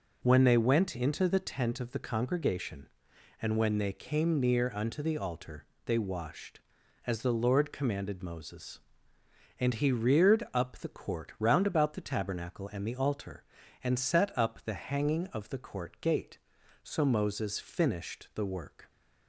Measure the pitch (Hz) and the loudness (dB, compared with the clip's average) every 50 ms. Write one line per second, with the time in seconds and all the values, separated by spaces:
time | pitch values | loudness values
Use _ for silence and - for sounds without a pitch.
0 | _ _ _ _ - 123 127 131 131 127 120 117 110 123 135 165 190 - - 123 | _ _ _ _ 4 6 6 8 8 8 6 6 6 4 4 4 2 0 -2 -2
1 | 120 139 147 - 190 175 185 190 - - - - 127 113 123 - 123 120 - - | -2 -2 0 0 0 2 2 0 -2 -4 -4 -2 -2 -2 -2 -4 -6 -6 -6 -8
2 | - - 120 110 120 127 180 170 156 120 92 87 - - 78 69 71 _ _ _ | -6 -2 -2 -2 0 0 -2 0 0 0 0 0 -6 -8 -12 -14 -16 _ _ _
3 | _ _ _ - - - _ _ - 107 110 110 110 110 107 104 104 101 95 _ | _ _ _ -20 -20 -20 _ _ -2 0 2 2 2 2 2 2 0 -2 -4 _
4 | - - 151 151 160 170 165 147 127 123 123 120 123 123 120 104 107 113 - - | -8 -4 -2 0 2 2 2 2 2 2 2 2 0 -2 -2 -4 -4 -4 -4 -4
5 | 147 160 156 135 101 90 85 82 - - 78 76 - _ _ _ _ - 117 117 | -4 -4 -2 -2 -4 -4 -6 -6 -10 -12 -12 -12 -12 _ _ _ _ -2 0 0
6 | 107 95 92 87 82 78 - - - - _ - _ _ _ _ _ _ _ _ | 0 -2 -4 -4 -6 -8 -10 -14 -16 -18 _ -20 _ _ _ _ _ _ _ _
7 | _ - 117 113 - 127 120 113 117 123 131 139 147 143 - - 143 123 101 98 | _ -4 -4 -2 0 0 0 2 2 4 4 4 2 0 -4 -2 -2 0 0 -2
8 | 98 98 98 92 95 87 85 80 78 - 87 87 - - - - _ _ _ _ | -4 -6 -6 -6 -6 -8 -8 -8 -10 -12 -14 -14 -16 -16 -18 -18 _ _ _ _
9 | _ _ _ _ _ _ _ _ _ _ _ _ 131 127 120 110 143 139 127 117 | _ _ _ _ _ _ _ _ _ _ _ _ 0 0 0 2 2 2 2 2
10 | 110 123 139 156 180 196 220 214 214 - - 123 127 - - - - - _ - | 4 4 6 6 8 6 6 4 2 -2 0 -2 -2 -2 -6 -12 -12 -12 _ -8
11 | - - 90 80 - - - _ 104 113 127 170 196 196 170 160 151 151 - - | -6 -6 -4 -4 -6 -12 -6 _ 4 4 4 4 4 2 2 2 2 2 0 -10
12 | - - 135 107 92 95 92 87 85 85 - - 98 101 - 98 98 110 123 123 | -6 -2 -2 -2 0 -2 -4 -4 -6 -8 -8 -10 -10 -8 -6 -4 -4 -4 -2 0
13 | 135 143 143 - - - - - _ _ _ - - - - _ - 123 127 123 | 0 0 0 -2 -8 -14 -14 -14 _ _ _ -20 -20 -20 -20 _ 0 0 0 0
14 | - - - 170 196 196 - 135 113 110 - - _ - 101 90 - - 139 143 | 0 2 2 2 2 2 2 0 0 0 -2 -8 _ -8 -8 -8 -6 -4 -2 0
15 | 143 147 156 165 180 185 - 113 101 - 139 127 - - - 98 87 82 - _ | 0 0 0 0 -2 -4 -6 -8 -6 -6 -10 -10 -10 -8 -8 -8 -8 -8 -12 _
16 | - 165 160 - - - - _ _ _ _ _ _ - - _ _ - - - | -2 0 0 0 -2 -6 -20 _ _ _ _ _ _ -20 -20 _ _ -6 -2 0
17 | 147 139 120 107 104 104 101 - 110 101 - - - - - - 170 135 95 87 | 2 2 4 2 2 0 0 -2 -4 -4 -6 -8 -10 -8 -2 0 0 2 0 -2
18 | - - - _ - - _ - 104 95 95 90 78 - _ - - _ _ _ | -6 -10 -12 _ -18 -10 _ -4 -4 -2 -4 -6 -6 -8 _ -20 -20 _ _ _
19 | _ _ _ _ _ | _ _ _ _ _